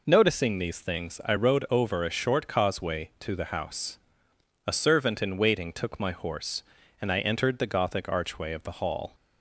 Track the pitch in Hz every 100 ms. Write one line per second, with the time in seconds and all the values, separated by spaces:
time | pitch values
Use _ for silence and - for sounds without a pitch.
0 | - 185 185 - 123 95 87 - - 85
1 | 85 - - 104 120 139 135 123 117 90
2 | 85 - - 139 - - 101 - 85 80
3 | 80 _ - 90 80 82 73 - - -
4 | _ _ _ _ _ _ - - - 160
5 | 131 104 98 95 107 98 85 - 117 -
6 | 95 90 85 78 - - _ - _ _
7 | 101 92 104 113 131 123 113 95 92 98
8 | 92 90 85 - 80 80 - - 90 71
9 | - _ _ _